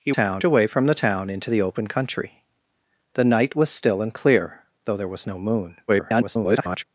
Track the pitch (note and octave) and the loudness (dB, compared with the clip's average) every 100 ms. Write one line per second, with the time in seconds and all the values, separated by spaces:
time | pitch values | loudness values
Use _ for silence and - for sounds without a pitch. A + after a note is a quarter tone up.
0 | - C3+ G2+ F#2+ E3+ C#3 G#2+ C3+ C#3 D3+ | 0 0 0 0 2 4 2 2 0 2
1 | A2+ F#2+ G2 G2 - A2+ F#2+ G#2+ G#2+ - | 0 0 -4 -6 -2 0 0 -2 -4 -4
2 | C3+ - - _ _ _ _ _ _ _ | -4 -6 -10 _ _ _ _ _ _ _
3 | _ - B2 A#2 C3+ D3+ D#3 - B2 G2 | _ 0 2 4 2 0 0 0 0 0
4 | A2 - C#3+ A#2 E2 - _ _ - G2+ | -4 0 4 4 2 -12 _ _ -6 -6
5 | F#2+ F#2+ - F#2 G2+ A2+ F2 - - G2+ | -6 -8 -10 -6 -2 -2 -4 -12 0 0
6 | - D#3+ G2+ A#2 G#2 G#3+ F3+ F#3 - | 2 -2 0 -2 0 0 0 -8 -10